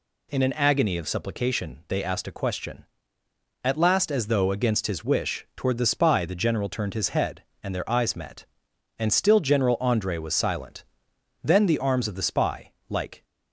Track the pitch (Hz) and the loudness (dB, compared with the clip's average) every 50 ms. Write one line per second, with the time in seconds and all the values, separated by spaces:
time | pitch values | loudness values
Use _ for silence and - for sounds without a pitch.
0 | _ _ _ _ _ _ - 135 131 131 135 151 143 143 143 135 120 101 90 85 | _ _ _ _ _ _ -2 0 0 0 0 2 2 2 4 2 2 2 0 -2
1 | 80 - - 101 - 98 - - 120 127 123 - - 78 62 - - _ 98 98 | -2 -2 -4 -4 -4 -6 -4 -2 -2 -2 -2 -2 -6 -6 -10 -14 -6 _ -4 -2
2 | 76 90 92 - - 98 - - - 123 107 - - - - - - _ _ _ | 0 -2 -4 -4 -4 -8 -8 -4 -4 -4 -4 -4 -8 -10 -12 -12 -18 _ _ _
3 | _ _ _ _ _ _ _ _ _ _ _ _ - 131 135 147 165 180 185 190 | _ _ _ _ _ _ _ _ _ _ _ _ -2 -2 2 4 4 4 4 2
4 | 180 - 147 131 107 104 113 104 95 95 98 104 120 113 107 - - - 95 85 | 0 0 -2 -2 0 2 2 4 4 2 2 2 2 2 0 0 -2 -4 -6 -4
5 | - 123 143 101 78 - - - - _ _ - - 127 123 117 123 - - _ | 0 0 0 0 0 -2 -6 -8 -10 _ _ -2 -2 0 0 2 0 -2 2 _
6 | 170 165 139 98 87 82 92 87 104 117 117 107 104 98 - - 104 101 - 113 | 2 4 4 2 0 -2 -4 0 0 0 0 0 -2 -2 -2 -4 -4 -2 -2 -2
7 | 101 - - 156 123 80 - - _ _ _ _ - 95 92 90 - - 117 123 | -4 -2 0 0 -2 -2 -4 -10 _ _ _ _ -6 -4 -4 -4 -2 0 0 0
8 | 120 110 - 90 76 - - - - _ _ _ _ _ _ _ _ _ _ - | 0 0 -4 -6 -10 -10 -12 -18 -20 _ _ _ _ _ _ _ _ _ _ -2
9 | 113 110 - - - 202 220 214 151 131 143 135 135 123 123 - 127 127 120 113 | -2 0 0 2 4 4 4 4 4 2 2 4 4 2 2 2 2 0 2 2
10 | 95 95 87 82 78 78 - - - 101 87 78 67 60 - - - _ _ _ | 0 0 -2 -2 -4 -4 -4 -2 0 0 -2 -2 -6 -10 -16 -20 -20 _ _ _
11 | _ _ _ _ _ _ _ _ - 120 170 208 214 180 160 120 - 135 131 127 | _ _ _ _ _ _ _ _ 0 2 4 4 4 4 2 2 2 0 0 0
12 | 110 107 90 95 92 - _ 143 117 87 - - - - _ _ _ _ 104 95 | 0 -2 -4 -4 -6 -2 _ 0 0 0 -2 -6 -14 -20 _ _ _ _ -4 -4
13 | 73 - - - _ _ _ _ _ _ | -4 -4 -10 -20 _ _ _ _ _ _